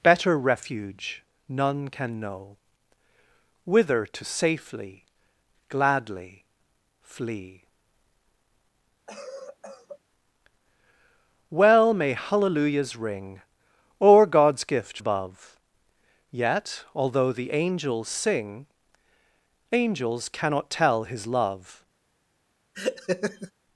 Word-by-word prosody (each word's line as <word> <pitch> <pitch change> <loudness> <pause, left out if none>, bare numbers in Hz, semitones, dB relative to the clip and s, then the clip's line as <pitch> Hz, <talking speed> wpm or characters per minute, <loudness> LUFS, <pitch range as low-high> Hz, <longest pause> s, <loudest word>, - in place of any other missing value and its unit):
Better 170 0 +6
refuge 115 -7 -4 0.2
none 140 +1 -3
can 125 -4 -8
know 100 -1 -12 1.1
Whither 180 - +2
to - - -11
safely, 100 - -4 0.6
gladly 110 -10 -2 0.6
flee. 95 -6 -11 3.9
Well 225 +2 +7
may 145 -9 0
hallelujahs 145 - 0
ring 95 -4 -9 0.6
O'er 205 +2 +10
God's 150 - +4
gift 100 -4 -4
above; 95 -3 -6 0.8
Yet, - - -3
although 130 -1 0
the 125 +1 -8
angels 150 -9 -2
sing, 115 - -3 1.1
Angels 130 - -1
cannot 150 -2 -3
tell 115 -9 +2
his 115 -2 -10
love. 95 -7 -4
130 Hz, 70 wpm, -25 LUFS, 105-155 Hz, 3.9 s, O'er